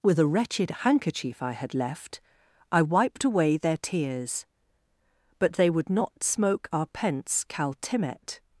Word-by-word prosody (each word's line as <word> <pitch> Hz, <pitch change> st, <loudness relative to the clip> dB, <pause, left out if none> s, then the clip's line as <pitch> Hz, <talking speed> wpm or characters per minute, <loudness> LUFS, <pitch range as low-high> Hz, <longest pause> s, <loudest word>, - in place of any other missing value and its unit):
With 195 Hz, -5 st, +5 dB
a 160 Hz, -, +6 dB
wretched 195 Hz, +3 st, 0 dB
handkerchief 165 Hz, -, 0 dB
I 125 Hz, -, -2 dB
had 130 Hz, +2 st, -8 dB
left, 125 Hz, -2 st, -5 dB, 0.5 s
I 170 Hz, -, +6 dB
wiped 185 Hz, -, +2 dB
away 170 Hz, -, +3 dB
their 160 Hz, 0 st, 0 dB
tears, 130 Hz, -8 st, -4 dB, 0.9 s
but 180 Hz, -3 st, +2 dB
they 175 Hz, -1 st, +5 dB
would 165 Hz, +2 st, -1 dB
not 215 Hz, +5 st, -1 dB
smoke 200 Hz, -3 st, +2 dB
our 160 Hz, 0 st, 0 dB
pence 160 Hz, -, -1 dB
cal 145 Hz, -3 st, -4 dB
timet. 250 Hz, -, -5 dB
165 Hz, 145 wpm, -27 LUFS, 145-200 Hz, 0.9 s, a